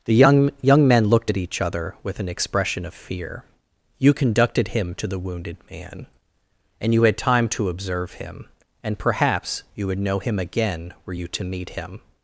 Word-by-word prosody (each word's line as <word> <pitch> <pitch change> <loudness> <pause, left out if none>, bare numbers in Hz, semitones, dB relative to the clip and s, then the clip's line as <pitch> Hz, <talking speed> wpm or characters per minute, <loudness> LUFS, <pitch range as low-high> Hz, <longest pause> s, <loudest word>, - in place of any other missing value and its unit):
The 110 - +2
young 140 +3 +7
young 140 +2 +7
men 120 -4 +5
looked 115 0 +3
at 105 - 0
each 90 -2 -4
other - - -4
with 100 +2 -6
an 95 - -4
expression 90 - -1
of - - -11
fear. 90 -3 -10 0.6
"You 140 +2 +6
conducted 120 -4 +1
him 95 -7 -3
to - - -5
the 95 -1 -5
wounded 90 -2 -8
man - - -13 0.7
and 115 +2 0
you 115 0 +5
had 110 - +5
time 120 -3 +2
to 105 -4 -2
observe 90 0 -5
him, - - -13 0.4
and 105 -2 -5
perhaps - - 0
you 100 -2 -5
would 95 0 -3
know 100 0 -1
him 105 0 -3
again 90 -2 -3
were 95 - -7
you 90 -1 -8
to 95 - -5
meet 90 -1 -7
him." - - -10
100 Hz, 190 wpm, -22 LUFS, 90-115 Hz, 0.7 s, young